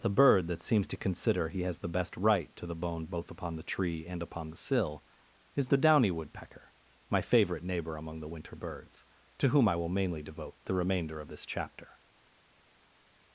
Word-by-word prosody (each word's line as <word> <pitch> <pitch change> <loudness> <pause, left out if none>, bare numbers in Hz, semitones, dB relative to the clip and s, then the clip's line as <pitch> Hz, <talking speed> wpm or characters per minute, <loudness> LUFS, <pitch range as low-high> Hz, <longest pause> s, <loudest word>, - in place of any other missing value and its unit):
The - - +1
bird 100 -5 +6
that 85 -1 -1
seems 105 -4 +3
to - - -5
consider 90 -2 +2
he 90 +2 -4
has 90 -2 -1
the 85 - -6
best 90 -1 -2
right 100 -3 +2
to - - -8
the 85 -1 -5
bone 85 -1 -4
both 85 0 -6
upon 85 -2 -6
the 80 +1 -9
tree 85 -3 -2
and 90 -1 -5
upon 80 -1 -7
the 80 - -11
sill 75 -1 +1 0.5
is 140 -3 +3
the 140 - +5
downy 150 -6 +6
woodpecker, 80 -4 -9 0.4
my - - +3
favorite 90 -8 +3
neighbor 85 -3 -3
among 80 +1 -8
the 75 - -8
winter 80 -2 -10
birds, - - -10 0.3
to 135 - +4
whom 135 -4 +5
I 85 - +3
will 85 0 -2
mainly 90 -4 -1
devote 80 +1 -11
the 95 - -2
remainder 90 -4 0
of 75 - -10
this - - -8
chapter. - - -7
85 Hz, 200 wpm, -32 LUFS, 80-95 Hz, 0.5 s, bird